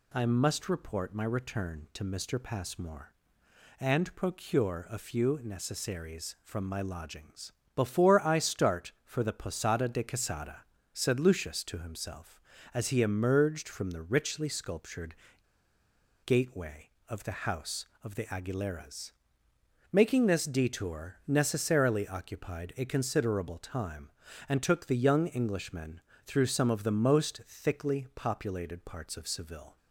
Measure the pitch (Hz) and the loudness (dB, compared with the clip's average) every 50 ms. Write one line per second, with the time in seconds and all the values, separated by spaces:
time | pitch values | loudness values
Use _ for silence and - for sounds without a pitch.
0 | _ _ - 131 120 120 120 120 135 151 156 - - - 180 - - - - 98 | _ _ -2 0 2 2 4 4 4 4 2 0 -2 -4 -4 -4 -4 -4 -2 -2
1 | 92 - 95 107 107 113 117 127 127 - - 117 92 85 80 76 78 - _ - | -2 -2 -4 -4 -2 -2 -2 -2 -4 -4 -4 -4 -4 -4 -6 -10 -12 -16 _ -8
2 | 104 95 95 92 - - - 127 131 - 117 101 87 - - - 87 82 80 73 | -6 -4 -4 -6 -4 -4 -6 -6 -4 -6 -8 -6 -6 -8 -8 -8 -8 -10 -10 -12
3 | - - _ _ _ _ _ _ _ _ _ _ - - - _ 131 131 135 156 | -16 -20 _ _ _ _ _ _ _ _ _ _ -20 -20 -12 _ -2 0 2 2
4 | 180 - - - - 185 175 - - - - 143 110 95 87 85 90 - 110 101 | 0 -2 -4 -4 -4 -4 -4 -6 -8 2 2 4 4 4 0 -4 -6 -8 -10 -10
5 | - - - 120 117 131 147 147 120 110 98 90 - - 98 - - - 98 85 | -10 -4 0 2 2 2 2 0 -4 -10 -8 -8 -8 -8 -8 -6 -6 -6 -6 -6
6 | 82 80 80 80 - - - _ _ - - 110 95 95 98 98 98 95 92 85 | -8 -10 -10 -10 -12 -12 -14 _ _ -8 -6 -4 -4 -2 -4 -4 -4 -4 -6 -8
7 | 82 78 - 78 78 - _ - - - _ _ _ _ _ - 131 - - - | -10 -12 -12 -16 -16 -20 _ -16 -18 -18 _ _ _ _ _ -2 -2 0 4 6
8 | 180 190 196 202 196 156 160 160 - - - - 151 113 90 90 - - _ _ | 8 8 8 8 6 4 2 2 2 0 2 4 4 4 4 0 -6 -14 _ _
9 | _ _ - 127 113 110 - - - 98 - - - 110 110 117 127 123 120 120 | _ _ -2 0 0 0 -2 -4 -8 -8 -6 -2 2 2 2 2 0 -2 -2 -4
10 | 117 - - 120 - - 82 73 73 73 - - - _ _ _ _ _ _ - | -4 -2 -4 -4 -4 -4 -4 -6 -8 -10 -12 -16 -20 _ _ _ _ _ _ -2
11 | - 135 127 127 156 180 175 - - - - - - - - 87 82 82 80 - | 0 2 2 6 6 6 4 4 0 -6 -8 -8 -8 -8 -10 -8 -8 -10 -10 -10
12 | - - 80 76 - - - _ _ _ - - - - - 123 117 - 135 123 | -10 -10 -12 -14 -18 -20 -20 _ _ _ -20 -20 -20 -6 -4 -4 -2 2 4 4
13 | 113 107 104 104 113 123 135 143 147 156 156 151 - - - - 104 92 85 80 | 4 4 4 2 4 6 6 6 6 4 2 -4 -12 -12 -6 -6 -4 -4 -4 -8
14 | 80 87 110 151 - - - - 156 143 - - - - 87 80 - - - - | -4 0 0 0 0 -2 -6 -4 -4 -4 -4 -6 -6 -6 -8 -8 -8 -12 -10 -10
15 | 85 82 - - - - _ _ _ _ _ _ _ _ _ _ _ _ _ _ | -10 -10 -12 -18 -20 -20 _ _ _ _ _ _ _ _ _ _ _ _ _ _
16 | _ _ _ _ _ - 127 123 127 127 - 95 82 78 76 76 - _ _ _ | _ _ _ _ _ 4 4 4 4 2 -6 -10 -10 -10 -12 -16 -20 _ _ _
17 | _ - 117 101 - - 95 - - 117 90 80 - - - - - _ _ _ | _ -10 -10 -8 -8 -8 -8 -4 -4 -4 -4 -4 -6 -8 -8 -8 -10 _ _ _
18 | - 110 101 - 110 - 101 92 90 95 92 95 101 98 87 82 - - - - | -14 -10 -8 -8 -8 -6 -8 -8 -6 -6 -4 -4 -4 -4 -6 -8 -12 -16 -14 -14
19 | - - _ _ _ _ _ _ _ _ _ _ _ _ _ _ _ _ - 190 | -14 -14 _ _ _ _ _ _ _ _ _ _ _ _ _ _ _ _ 4 4
20 | 220 214 - 254 240 202 170 156 - 156 127 131 131 117 - - 104 87 80 78 | 6 6 6 4 6 6 4 2 0 0 2 2 2 2 0 -2 -6 -6 -6 -6
21 | 80 92 - - _ - 139 147 147 - - 147 - - 170 147 131 127 110 104 | -10 -12 -14 -12 _ 2 4 4 4 2 0 -2 0 2 4 4 4 4 2 0
22 | 101 - 95 90 - - 98 - - - 87 82 87 87 - - 131 127 - 139 | -2 -4 -6 -8 -8 -8 -12 -10 -8 -8 -8 -8 -8 -10 -6 -8 -6 -2 0 -2
23 | 127 - - 160 127 117 107 98 90 85 85 85 - - - 131 107 82 76 73 | 0 2 2 2 4 4 2 0 -2 -4 -8 -12 -12 -6 -4 -4 -4 -4 -8 -12
24 | 71 - _ _ _ - - - - - 139 131 - - 175 170 - - 135 123 | -16 -18 _ _ _ -20 -20 -18 -4 0 0 0 4 2 2 2 2 0 0 4
25 | 120 139 143 151 165 175 - 127 120 110 98 92 - - - 85 80 80 82 82 | 6 6 6 6 4 2 0 -2 0 0 -2 -4 -6 -6 -8 -8 -8 -10 -12 -16
26 | _ _ - _ _ - - 139 131 123 - - 131 120 117 101 101 110 104 107 | _ _ -20 _ _ 0 2 2 4 4 4 2 4 2 2 2 2 0 2 4
27 | 113 131 143 151 151 - - - - - - - - 151 139 - - 143 139 139 | 6 6 6 6 4 0 -8 -10 -18 -18 -20 -2 -2 -2 -2 0 -2 -2 -2 -2
28 | 131 127 _ - - 120 104 - - 104 92 90 87 80 85 87 _ - - 82 | -4 -10 _ -4 -4 -4 -4 -2 -4 -6 -4 -4 -6 -6 -8 -12 _ -14 -12 -12
29 | 80 - - - 78 - - - 85 76 - 73 67 67 _ _ _ _ | -12 -12 -12 -10 -8 -8 -8 -8 -8 -12 -12 -14 -14 -18 _ _ _ _